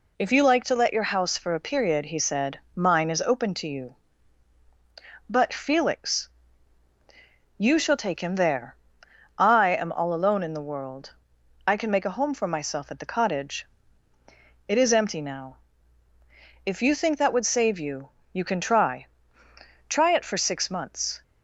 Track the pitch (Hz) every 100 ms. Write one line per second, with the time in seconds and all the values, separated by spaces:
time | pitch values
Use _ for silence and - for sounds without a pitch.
0 | _ _ 196 262 285 247 - 247 240 220
1 | 202 202 180 - 180 160 - 285 208 151
2 | 151 160 - 143 139 - _ - 180 165
3 | 160 160 - 254 220 175 160 139 127 _
4 | _ _ _ _ _ _ _ _ _ -
5 | - - - 226 247 - - 320 247 -
6 | - - - _ _ _ _ _ _ _
7 | _ - _ _ _ _ 208 311 - 285
8 | 208 160 175 196 170 135 117 - _ _
9 | - _ _ - 196 233 190 180 170 -
10 | 170 165 190 202 165 156 147 143 135 135
11 | - _ _ _ _ _ - 208 220 196
12 | 196 190 294 269 185 160 143 147 135 143
13 | - - 220 143 143 - - _ _ _
14 | _ _ - _ _ _ - 214 254 226
15 | 214 165 143 135 131 131 _ _ _ _
16 | _ _ _ _ - _ - 185 247 294
17 | 330 294 285 247 226 247 226 185 147 135
18 | 139 _ _ 180 175 185 - 226 156 127
19 | - _ _ _ - - - _ _ -
20 | 330 349 - 196 - 175 - 185 135 -
21 | - - _ _